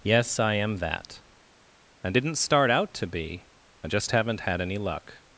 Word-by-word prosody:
"Yes, 120 +3 +3
I 110 -2 +3
am 105 0 -1
that. 85 -3 -6 0.8
I 90 - -2
didn't 140 +10 +1
start 140 -2 +5
out 190 - +2
to - - -4
be. 85 0 -8 0.4
I - - -8
just 105 +1 -1
haven't 115 -2 +1
had 90 -1 -2
any 95 +2 -3
luck." 95 -8 -7
105 Hz, 180 wpm, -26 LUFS, 90-120 Hz, 0.8 s, start